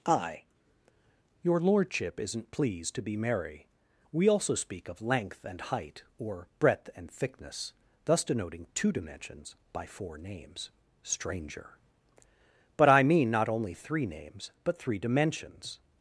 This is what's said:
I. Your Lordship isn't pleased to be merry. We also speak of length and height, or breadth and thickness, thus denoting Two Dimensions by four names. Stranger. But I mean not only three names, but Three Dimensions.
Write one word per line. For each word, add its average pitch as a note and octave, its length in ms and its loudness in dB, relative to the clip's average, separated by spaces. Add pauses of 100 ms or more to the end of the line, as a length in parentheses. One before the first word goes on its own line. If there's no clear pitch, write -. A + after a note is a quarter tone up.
I. F2+ 400 0 (960)
Your E3+ 160 4
Lordship F3+ 600 2
isn't A2 320 -6
pleased F#2+ 440 -2
to B2+ 60 -2
be G#2+ 160 -4
merry. G2 500 -4 (440)
We F3 180 4
also G3 260 2
speak - 340 -8
of F2 120 -12
length A2 440 -2
and F#2 160 -10
height, F2+ 420 -8 (140)
or G2+ 320 -8 (100)
breadth B2+ 360 4
and - 160 -14
thickness, - 640 -8 (320)
thus E3 200 2
denoting E2+ 500 -4
Two G#3 160 2
Dimensions D2+ 640 -10 (180)
by E2+ 120 -6
four E2+ 320 -12
names. F2 540 -12 (320)
Stranger. - 760 -8 (1000)
But C#3+ 120 8
I C3+ 140 10
mean C#3 280 6
not A2 180 2
only A2 240 -2
three D3+ 320 -4
names, D#2 460 -12 (120)
but F3 140 -2
Three G#2+ 220 -4
Dimensions. C#3+ 800 -2 (220)